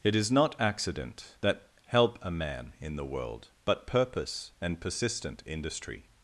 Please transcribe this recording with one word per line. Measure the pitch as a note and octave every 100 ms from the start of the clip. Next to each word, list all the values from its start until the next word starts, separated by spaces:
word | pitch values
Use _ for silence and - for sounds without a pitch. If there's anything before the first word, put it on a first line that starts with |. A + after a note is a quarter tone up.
It | G#2+
is | G#2+ G#2+
not | C3 D3+ -
accident | A2 G#2 - D2+ B1 - - -
that | G2+ - - _ _
help | A#2+ A#2+ -
a | F#2
man | E2 D#2 B1+ B1+ -
in | D#2 D2
the |
world, | C#2 C2+ A#1 A1+ - _ -
but | - -
purpose | B2 B2 F2+ D2+ - - _
and | F2 E2+
persistent | F#2+ - A#2 - D#2 D2 -
industry. | D#2 D2+ - - G#1+ - _